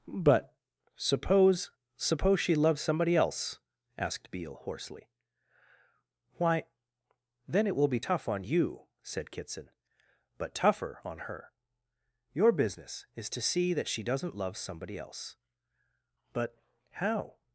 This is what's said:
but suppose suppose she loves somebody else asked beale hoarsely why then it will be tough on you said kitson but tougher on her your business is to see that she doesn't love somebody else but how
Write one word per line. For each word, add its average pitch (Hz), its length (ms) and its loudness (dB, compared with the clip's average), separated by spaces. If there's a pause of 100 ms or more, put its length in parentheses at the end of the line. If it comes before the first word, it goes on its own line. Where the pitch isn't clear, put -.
but 156 480 4 (400)
suppose 190 760 4 (240)
suppose 185 440 2
she - 160 2
loves 151 260 4
somebody 165 340 2
else - 440 0 (380)
asked - 340 -6
beale 80 240 -6
hoarsely - 540 -12 (1300)
why 165 280 2 (800)
then 196 200 2
it 202 100 0
will 147 120 4
be 127 120 0
tough - 300 -2
on 98 160 -2
you 107 460 0 (140)
said - 300 -8
kitson - 380 -10 (680)
but - 160 -6
tougher 175 500 0
on 85 160 -8
her - 320 -12 (840)
your 214 180 6
business 117 540 -2 (100)
is 107 140 -10
to - 100 -6
see 180 340 0
that 139 140 -2
she 110 160 -6
doesn't 135 320 -2
love 95 220 -4
somebody 85 400 -8
else - 400 -12 (960)
but 120 240 -2 (340)
how - 460 -4 (180)